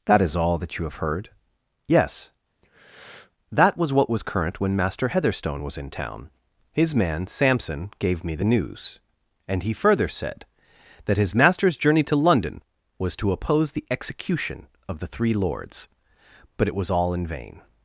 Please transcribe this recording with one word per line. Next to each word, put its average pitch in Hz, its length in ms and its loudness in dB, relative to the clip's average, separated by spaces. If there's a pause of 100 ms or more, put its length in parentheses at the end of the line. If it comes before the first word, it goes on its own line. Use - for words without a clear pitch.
"That 104 160 6
is 82 140 2
all 85 220 2
that 82 220 -8
you 85 60 -2
have 76 100 -8
heard?" 82 340 -4 (580)
"Yes; - 440 2 (1200)
that 156 260 4
was 151 160 0
what 135 160 4
was 113 140 0
current 85 360 -2
when 98 160 2
Master 98 340 0
Heatherstone, 98 540 -2
was 71 160 -8
in 69 140 -10
town. 58 400 -10 (400)
His 160 240 0
man, 87 320 0
Samson, 104 720 0
gave 90 240 0
me 82 140 -4
the 87 80 -2
news; 101 560 0 (480)
and 92 160 -2
he 107 100 -2
further 156 340 2
said, - 380 -8 (600)
'that 101 120 2
his 95 160 0
master's 165 420 4
journey 151 280 4
to 147 120 0
London 143 460 2 (380)
was 92 160 -2
to 101 160 0
oppose 151 400 0
the - 180 -8
execution - 760 -4 (200)
of 85 120 -8
the 87 80 -6
three 113 260 0
lords; 80 540 -2 (680)
but 104 120 2
it - 80 -4
was 95 160 -2
all 90 240 0
in 90 100 -2
vain.'" 58 360 -10 (240)